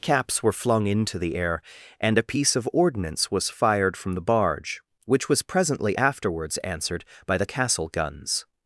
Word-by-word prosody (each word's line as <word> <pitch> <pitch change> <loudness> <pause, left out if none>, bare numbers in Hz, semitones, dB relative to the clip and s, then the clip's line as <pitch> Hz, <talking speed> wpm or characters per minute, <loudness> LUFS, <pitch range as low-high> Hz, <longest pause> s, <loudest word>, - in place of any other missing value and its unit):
Caps - - +2
were - - +3
flung 110 -3 +1
into 100 -1 0
the 85 -1 -3
air, 85 -2 -1 0.4
and 110 0 +2
a 115 - +6
piece 140 +4 +3
of 130 - -1
ordnance 100 - +1
was - - 0
fired 100 -3 +2
from 95 - -6
the 90 - -4
barge, 105 +3 0 0.3
which 135 0 +2
was 145 - +4
presently 140 - 0
afterwards 85 - 0
answered - - -4 0.2
by 95 -1 +1
the 100 - -1
castle 120 - 0
guns. 75 -5 -3
105 Hz, 175 wpm, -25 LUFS, 90-125 Hz, 0.4 s, a